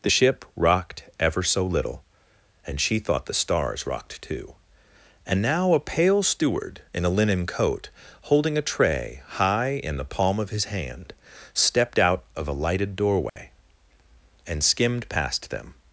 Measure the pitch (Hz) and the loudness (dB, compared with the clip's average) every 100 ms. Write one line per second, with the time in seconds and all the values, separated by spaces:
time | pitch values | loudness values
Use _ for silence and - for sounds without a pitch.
0 | - - 127 - - - 82 90 92 - | 0 4 4 2 -10 2 4 4 0 -16
1 | - - 82 90 90 - 92 80 60 64 | -18 -2 0 0 -2 0 0 0 -2 -8
2 | _ _ _ _ _ _ - 69 - 110 | _ _ _ _ _ _ -10 -4 -2 -2
3 | 98 71 - - - 85 65 - - 64 | 0 -2 -2 -4 0 0 0 -4 -6 -6
4 | - - - 64 50 - _ _ _ _ | -8 -18 -8 -8 -8 -20 _ _ _ _
5 | - _ - 95 113 160 185 156 - - | -20 _ -2 0 2 2 4 2 2 2
6 | 180 202 190 - 151 82 - 85 - - | 4 4 0 0 0 0 -6 -14 -8 -2
7 | 87 95 107 92 87 - 95 - - - | 0 2 2 2 -2 0 0 0 -8 -20
8 | - - - 147 156 151 147 - 104 69 | -20 -20 2 2 4 -2 -4 2 2 2
9 | 57 62 - - 95 104 127 139 - 69 | -4 -12 -12 0 2 2 0 -4 -4 -4
10 | - - 95 101 104 104 - 101 65 60 | -6 0 0 2 -2 -4 -4 -4 -6 -10
11 | - - - - - - - 120 120 - | -16 -20 -20 -20 -10 -2 2 2 2 4
12 | 90 92 - - 76 71 80 95 101 95 | 4 2 -4 -8 -6 -2 0 0 -2 0
13 | 104 98 62 - - _ _ _ _ _ | 2 2 -2 -10 -20 _ _ _ _ _
14 | _ - _ _ - 80 - - 120 120 | _ -20 _ _ -6 -2 0 2 0 0
15 | - - 67 - - 58 - - _ | -4 -4 -2 -6 -6 -10 -10 -20 _